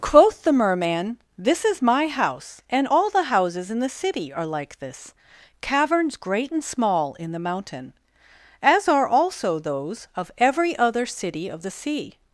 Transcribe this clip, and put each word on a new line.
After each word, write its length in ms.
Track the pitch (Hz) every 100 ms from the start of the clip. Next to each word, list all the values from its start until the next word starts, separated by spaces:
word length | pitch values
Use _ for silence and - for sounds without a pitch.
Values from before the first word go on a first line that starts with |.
Quoth 400 | - 294 415 -
the 80 | 330
Merman, 680 | 269 208 180 170 170 196 240 _ -
"This 260 | 196 339
is 180 | 440 403
my 260 | 240 254 311
house 540 | 269 175 131 - - _
and 180 | 254 277
all 240 | 294 415
the 140 | 403
houses 460 | 294 214 180 175 185
in 100 | 226
the 100 | 254
city 420 | - 381 - 143
are 140 | 139 160
like 340 | 156 143 -
this, 340 | 131 - - _ _ - - _
caverns 540 | - 277 294 339 330 -
great 360 | - 196 269
and 120 | 320
small 520 | - - 220 175 143 -
in 160 | 165
the 60 | 170
mountain; 560 | 175 185 196 135 131 _ _ _ _ - - _
as 260 | 269 349 -
are 200 | 285 262
also 520 | 240 359 - 208 160
those 480 | 156 139 147 - - -
of 160 | 175 -
every 380 | 254 285 339 -
other 280 | 233 240 247
city 420 | - 185 156 180
of 120 | 160
the 80 | 190
sea. 480 | - 285 294 180 - _